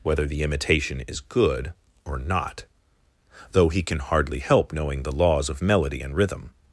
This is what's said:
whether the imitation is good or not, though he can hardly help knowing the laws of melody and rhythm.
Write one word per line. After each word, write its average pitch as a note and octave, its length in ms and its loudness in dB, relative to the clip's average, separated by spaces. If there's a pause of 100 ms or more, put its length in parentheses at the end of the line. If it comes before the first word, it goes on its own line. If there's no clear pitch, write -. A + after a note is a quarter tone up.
whether D2+ 220 0
the D2 180 -4
imitation D2 640 -2
is - 120 -10
good D#2 540 0 (320)
or C#2+ 120 -8
not, E2 480 -4 (840)
though F2 180 6
he F2 140 0
can D#2+ 160 -2
hardly C#2 400 -2
help G#2 340 2
knowing C#2+ 300 -4
the C#2 120 -6
laws D2+ 340 2
of D2 120 -8
melody D2+ 420 0
and C#2 140 -10
rhythm. D#2 360 0 (220)